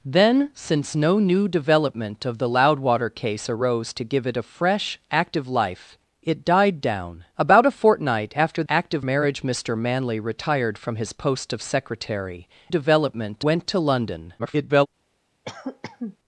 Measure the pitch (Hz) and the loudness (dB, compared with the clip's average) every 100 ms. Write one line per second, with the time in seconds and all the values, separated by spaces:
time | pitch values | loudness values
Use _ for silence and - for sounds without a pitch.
0 | 135 151 214 262 285 - - 151 139 156 | 0 4 4 4 0 -6 -2 -2 0 0
1 | 151 202 190 185 202 170 139 156 147 113 | 2 4 4 2 2 -2 2 2 2 -4
2 | 107 104 127 113 123 123 143 147 135 117 | -8 -6 -8 -4 0 4 4 4 0 0
3 | 117 - 120 107 - 113 123 120 113 - | 0 -4 -6 -4 -6 -2 0 0 -4 -10
4 | 113 139 123 120 - - 175 202 - - | -4 -2 -2 -6 -10 -4 -2 0 -4 -10
5 | _ 151 175 165 127 127 101 92 - - | _ -2 -2 -4 -2 -2 -2 -6 -18 -20
6 | _ _ - 160 - 180 202 160 135 98 | _ _ -4 -4 2 4 4 2 -4 -4
7 | 87 87 - - 147 202 269 - 220 - | -8 -14 -16 -4 6 8 6 4 2 4
8 | 147 110 107 139 160 - 151 156 - 156 | 0 -2 -2 -2 -2 -2 0 -2 0 -4
9 | 131 139 147 139 131 123 - 113 120 127 | 0 0 0 -2 -4 -4 -2 -2 -2 -2
10 | 127 110 110 110 - 143 117 104 - 113 | -2 -4 -6 -6 -2 0 0 -4 -8 -6
11 | 110 - 147 131 - 117 - 135 - 113 | -6 -4 -4 -4 -6 -8 -4 -4 -4 -10
12 | - 104 95 87 - _ _ 165 139 156 | -6 -6 -6 -10 -18 _ _ -2 2 2
13 | 139 117 107 104 147 165 - 196 151 127 | 2 -4 -8 -2 0 0 0 -2 2 0
14 | 107 85 82 - - 151 131 143 143 _ | -2 -6 -12 -10 -4 -4 2 2 2 _
15 | _ _ _ _ - - 269 - - - | _ _ _ _ -18 -12 -12 -12 -18 -12
16 | 226 - | -14 -12